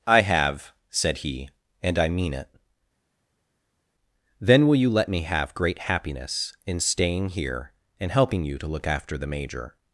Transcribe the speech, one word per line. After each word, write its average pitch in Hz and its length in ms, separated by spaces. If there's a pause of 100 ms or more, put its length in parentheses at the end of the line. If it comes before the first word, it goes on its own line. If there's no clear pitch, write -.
"I 113 140
have," 76 520 (180)
said - 280
he, 67 300 (340)
"and 87 160
I 82 120
mean 87 240
it." 65 160 (1900)
"Then 127 300
will 151 80
you 127 140
let 110 180
me 90 140
have 80 320
great 87 260
happiness 69 720 (140)
in 87 140
staying 90 500
here 65 420 (260)
and 90 140
helping 120 320
you 69 140
to 80 100
look 78 180
after 76 300
the 71 120
Major?" 69 500 (160)